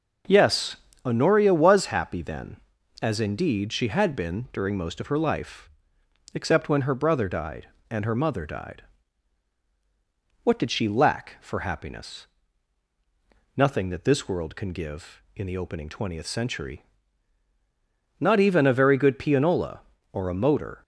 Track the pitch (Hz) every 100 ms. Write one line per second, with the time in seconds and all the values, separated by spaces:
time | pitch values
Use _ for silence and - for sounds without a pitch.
0 | _ _ - 196 131 - - - _ _
1 | 131 117 151 208 202 170 170 202 - 95
2 | 82 90 80 73 53 - _ _ _ -
3 | 117 107 104 101 180 101 101 - 120 139
4 | 208 135 85 95 127 110 98 101 82 -
5 | - 147 156 85 - - - _ _ _
6 | _ _ - - - 160 160 143 135 127
7 | 151 151 98 87 78 62 - _ _ 110
8 | 107 113 156 110 76 58 - - _ _
9 | _ _ _ _ _ _ _ _ _ _
10 | _ _ _ _ - 233 123 - 107 107
11 | 143 - - - - 101 98 80 76 57
12 | - - - _ _ _ _ _ _ _
13 | _ _ _ _ _ - 139 - 92 87
14 | - - - 92 80 - 92 87 78 73
15 | - - _ - 92 90 87 87 78 -
16 | 104 82 - - 120 - 69 71 _ _
17 | _ _ _ _ _ _ _ _ _ _
18 | _ _ 156 220 202 175 139 123 135 135
19 | 139 127 - 139 160 156 73 - _ _
20 | _ - 92 90 127 131 62 -